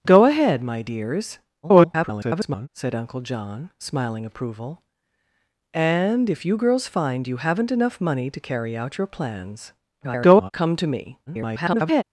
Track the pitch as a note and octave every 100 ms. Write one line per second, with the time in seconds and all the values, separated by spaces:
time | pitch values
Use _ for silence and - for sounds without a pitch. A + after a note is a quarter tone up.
0 | - F#3+ B3 D4+ C#4 C3 B2 A#2 A2 A2+
1 | A2 E3 A3+ - _ _ D#3+ F#3+ F3 D#3+
2 | D#3 G#2 A#2 E3 G#3+ G2+ C3 - C3 A#2
3 | A#2 C3 B2 A#2+ G2+ G#2 E3+ _ - C#3
4 | A#2+ A2 A2 - B2 A2 A#2+ E3+ _ _
5 | _ _ _ _ _ _ _ D#3+ D#3+ E3+
6 | G3 A#3+ A#3 D#3 E3 G#3+ A#3+ B3+ - F#3
7 | C#3+ B2+ B2+ B2 D#3+ F3 A#3 B3 A#3+ -
8 | E3+ C3 B2+ - - B2+ A2+ A2+ B2 -
9 | G3 - C3+ G2+ F#2 A2 - _ _ _
10 | C#3 A#2+ F3 F#3 - - E3 E3+ D#3+ A#2+
11 | - B2+ - E3+ A2+ A2 E3+ A3 C4+ D#4
12 | -